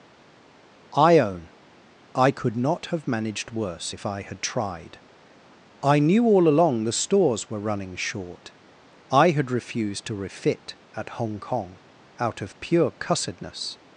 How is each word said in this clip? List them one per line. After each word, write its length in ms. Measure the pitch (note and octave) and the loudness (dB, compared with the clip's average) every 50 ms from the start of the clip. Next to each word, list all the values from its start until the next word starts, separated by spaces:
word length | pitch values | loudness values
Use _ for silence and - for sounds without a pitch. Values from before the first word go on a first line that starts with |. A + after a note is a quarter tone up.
| _ - _ _ _ - - - - - - - - _ _ - - - | _ -20 _ _ _ -20 -20 -20 -20 -20 -20 -20 -20 _ _ -20 -20 -4
I 260 | - C#3+ D3+ E3+ F3 D#3 | 2 4 6 8 8 6
own 340 | B2 G2+ F#2 F2 E2 E2 - _ - - - - - _ _ _ _ _ - | 6 4 -2 -8 -12 -16 -20 _ -20 -20 -20 -20 -20 _ _ _ _ _ 0
I 180 | C3 B2+ C#3 | 2 2 2
could 240 | C3+ - - B2+ G#2 | 2 0 -4 -4 -2
not 300 | A#2+ B2 C#3+ E3+ - - | 0 -2 -2 -2 -4 -4
have 200 | - F3 E3 - | -6 -8 -6 -4
managed 460 | D3 B2 A2 A2 A2 G#2 - - - | -4 -4 -2 -4 -6 -6 -8 -10 -8
worse 420 | A2+ A2+ A2 F#2 E2 E2 - - | -6 -4 -4 -4 -6 -8 -10 -12
if 140 | - F#2 - | -12 -8 -8
I 160 | A2 G2 G2+ | -8 -8 -8
had 200 | F#2+ - G2+ F#2 | -10 -12 -12 -10
tried. 580 | - - - B2+ A2 G2 F2+ D#2+ D#2+ D#2 - - - - - _ _ _ _ - _ - - _ _ _ _ - - | -10 -4 -4 -4 -4 -4 -6 -10 -14 -18 -20 -20 -20 -20 -20 _ _ _ _ -20 _ -20 -20 _ _ _ _ -2 2
I 160 | C3+ D3 D3 | 4 4 6
knew 260 | D3 D#3 F#3 A3+ A#3+ | 6 6 4 4 6
all 220 | A#3 G#3 F#3+ F3 | 6 6 6 6
along 360 | D#3+ C#3+ D3+ F3 D#3+ B2+ A2+ A2 | 6 6 6 4 4 2 0 -2
the 100 | A#2 A2+ | -2 -2
stores 560 | - - - G3 G3+ F#3 C#3+ A2+ G2 - _ | -4 -2 0 2 4 4 2 2 -2 -4 _
were 100 | A2+ G#2 | -8 -6
running 360 | G2+ A2 G#2 G2+ G2 F#2 F2+ | -4 -4 -4 -4 -6 -10 -8
short. 580 | F2 - - - G#2 F#2 F2 F2 - - - _ _ _ - _ _ _ - _ _ _ - | -8 -8 -6 -6 -8 -10 -10 -14 -16 -20 -20 _ _ _ -20 _ _ _ -20 _ _ _ 2
I 200 | C3 C3+ D#3 F3+ | 4 4 6 6
had 200 | D3 D3 C#3 B2 | 4 0 -2 -2
refused 540 | B2 A#2+ - - - A#2+ G#2+ G#2 G2 - - | -2 -4 -4 -4 -4 -4 -4 -4 -4 -8 -8
to 100 | - A2+ | -8 -8
refit 600 | G2 G2 F2+ - - - D3+ A#2+ - _ - - _ - _ - | -6 -8 -10 -10 -2 -2 -2 -2 -2 _ -18 -20 _ -20 _ -12
at 140 | A2+ G#2 - | -12 -12 -12
Hong 300 | - - A#2+ A2 G#2+ G2 | -8 -6 -6 -6 -6 -10
Kong 420 | - - B2+ A#2+ F#2+ F2+ F#2 - - - _ _ - _ _ - | -8 -8 -8 -8 -8 -10 -16 -20 -20 -20 _ _ -20 _ _ -4
out 220 | A#2+ A2+ - - | -4 -4 -4 -6
of 180 | A2 F#2+ - - | -12 -12 -12 -16
pure 320 | - - E3+ E3+ D#3 A2+ | -4 -2 0 2 2 0
cussedness. 880 | - - - - F3 - - - F2 - F2+ E2+ - - - - - - _ - - | -2 -8 -4 -4 -2 -2 -2 -8 -10 -12 -14 -16 -12 -12 -12 -12 -12 -14 _ -20 -20